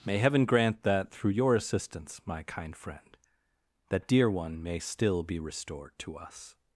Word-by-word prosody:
May 100 - -1
Heaven 135 +4 +5
grant 115 -2 +3
that 100 -2 +1
through 105 - -1
your 125 +4 +4
assistance, 110 - -4
my 80 - -7
kind 80 -1 -10
friend, - - -15 0.7
that - - -2
dear 125 -3 +5
one 80 -3 -6
may 85 0 -5
still 95 0 -1
be 85 +1 -6
restored 80 -1 -10
to - - -10
us!" - - -16
100 Hz, 170 wpm, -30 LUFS, 85-115 Hz, 0.7 s, Heaven